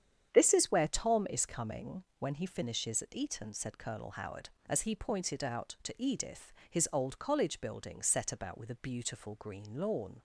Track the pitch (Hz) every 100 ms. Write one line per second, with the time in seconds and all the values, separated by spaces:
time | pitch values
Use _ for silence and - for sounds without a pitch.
0 | _ _ _ 311 - 381 - 185 156 -
1 | 226 226 196 - - - 110 113 120 185
2 | - _ 135 143 185 - 120 110 117 110
3 | - 233 294 - - - - - - 110
4 | 117 - - - - _ - 147 220 214
5 | - 202 175 139 135 117 - - - -
6 | 262 220 - - - - - 170 - 147
7 | 131 - - 294 180 - 113 113 - -
8 | - - - 110 92 - 113 120 127 123
9 | 117 - 107 107 107 98 104 120 202 175
10 | 95 120